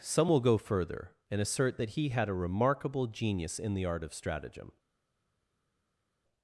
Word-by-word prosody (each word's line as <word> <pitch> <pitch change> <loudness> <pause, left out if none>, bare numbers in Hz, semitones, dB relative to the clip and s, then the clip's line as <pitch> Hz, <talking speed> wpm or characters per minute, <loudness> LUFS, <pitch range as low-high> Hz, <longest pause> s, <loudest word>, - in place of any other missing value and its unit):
Some 160 +2 +4
will 155 -4 +7
go 120 -3 +6
further 95 -4 -3 0.2
and 100 0 0
assert 130 +5 +1
that 120 -4 -3
he 150 +6 -1
had 115 -5 0
a - - -1
remarkable 130 - +1
genius 105 -7 -3
in 105 -3 -2
the 95 -1 -2
art 85 -2 -2
of 80 - -10
stratagem. - - -7
110 Hz, 160 wpm, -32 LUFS, 95-130 Hz, 0.2 s, will